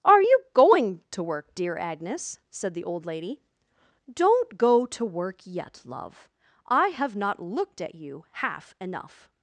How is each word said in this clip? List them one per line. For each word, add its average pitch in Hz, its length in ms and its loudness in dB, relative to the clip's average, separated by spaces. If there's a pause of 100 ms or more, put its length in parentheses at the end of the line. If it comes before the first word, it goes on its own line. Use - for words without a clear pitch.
"Are 403 180 8
you 466 220 6 (140)
going 254 480 6 (100)
to 180 120 -6
work, 156 300 -8
dear 175 240 -4
Agnes?" 170 720 -8
said 190 240 -8
the 170 100 -10
old 175 220 -8
lady." 170 360 -8 (720)
Don't 427 460 2
go 240 280 4
to 233 200 -8
work 180 400 -8
yet, - 400 -12
love! 120 440 -16 (380)
I 311 220 2
have 269 260 -6
not 202 260 -4
looked 240 380 -8
at 175 160 -10
you 151 360 -16
half - 500 -8
enough." - 480 -12 (140)